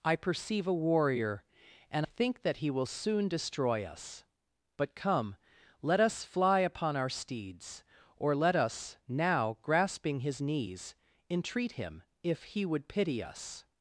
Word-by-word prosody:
I 160 0 +5
perceive 190 +3 -2
a 190 - +3
warrior, 140 - +2 0.5
and 150 +1 -1
think 235 +12 -1
that - - +1
he 150 -2 -1
will 130 -1 0
soon 210 - 0
destroy 130 - 0
us. 80 - -12 0.5
But 145 -1 -2
come, 135 - 0 0.5
let 180 +8 +4
us 225 0 +4
fly 185 +1 +5
upon 165 -5 0
our 130 -1 0
steeds; 105 -9 -8 0.3
or 145 0 +2
let 170 +5 +4
us 115 -9 0
now, 130 -6 +2
grasping 155 -3 +2
his 140 0 -3
knees, 135 -11 -3 0.3
entreat 230 +8 -1
him, 80 0 -9 0.2
if 170 -3 -1
he 205 -2 -3
would 150 -4 -2
pity 155 - 0
us." 80 - -10
150 Hz, 150 wpm, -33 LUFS, 130-180 Hz, 0.5 s, I